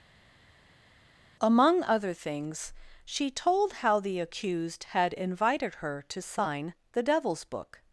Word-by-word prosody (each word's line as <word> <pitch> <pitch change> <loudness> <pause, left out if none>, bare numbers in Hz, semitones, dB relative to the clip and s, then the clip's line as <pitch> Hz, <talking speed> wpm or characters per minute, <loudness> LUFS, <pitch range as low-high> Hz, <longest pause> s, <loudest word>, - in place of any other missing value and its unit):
Among 260 +10 +7
other 210 -5 +1
things 155 -1 -7 0.3
she 280 -2 -2
told 385 +8 +2
how 210 -4 +3
the 195 -2 -4
accused 170 -1 -4
had 180 -3 +1
invited 215 - 0
her 145 -2 -7
to 185 - -7
sign 155 -1 -3 0.2
the 240 - +1
Devil's 305 +4 +1
book. - - -11
195 Hz, 120 wpm, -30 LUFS, 165-250 Hz, 0.3 s, Among